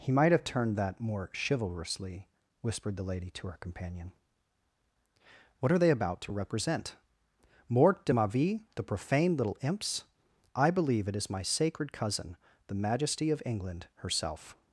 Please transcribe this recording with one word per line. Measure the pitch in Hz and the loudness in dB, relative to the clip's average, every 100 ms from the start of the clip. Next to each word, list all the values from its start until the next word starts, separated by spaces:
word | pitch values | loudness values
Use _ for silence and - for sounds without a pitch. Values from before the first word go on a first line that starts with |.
"He | - | 2
might | 131 160 | 4 6
have | 170 | 6
turned | - 127 117 104 | 2 0 0 0
that | 98 92 | -2 -2
more | 113 104 90 | -4 -4 -6
chivalrously," | - - 139 101 85 80 - 95 92 - _ _ _ | -8 -2 0 -2 -4 -6 -8 -8 -10 -14 _ _ _
whispered | 120 - 107 98 | -6 -4 -6 -4
the | |
lady | 95 92 90 | -4 -4 -6
to | - | -10
her | - 80 | -12 -10
companion. | 90 - 90 87 87 _ _ _ _ _ _ _ _ _ _ _ - - _ _ | -12 -8 -10 -8 -12 _ _ _ _ _ _ _ _ _ _ _ -20 -20 _ _
"What | 127 | 2
are | 180 | 4
they | 170 | 6
about | 131 92 - | 4 0 -4
to | - | -6
represent? | 101 98 113 165 165 - - _ _ _ _ _ _ _ | -6 -4 -2 -2 -4 -6 -16 _ _ _ _ _ _ _
Mort | 120 170 190 | 6 6 6
de | - | 2
ma | 120 107 | 2 4
vie, | 123 170 220 - - | 2 0 0 -6 -10
the | |
profane | - 101 - 135 175 | -4 -6 0 2 4
little | 156 107 - | 2 0 -2
imps! | 131 202 - - - _ _ _ _ | -4 -2 -4 -8 -10 _ _ _ _
I, | - 147 | 2 2
believe | 180 147 113 101 | 4 2 2 0
it | 104 | -4
is | - | -4
my | 95 | -6
sacred | 95 - 160 - 147 | -4 0 0 -2 -8
cousin, | - 107 - 82 87 _ _ - | -4 -4 -4 -8 -16 _ _ -8
the | |
Majesty | 98 104 123 147 - 156 | -2 0 0 -2 -2 -2
of | 151 | -2
England | - 107 92 87 - _ | -2 -4 -4 -8 -12 _
herself! | 92 - 82 78 - - _ | -4 -4 -4 -8 -14 -20 _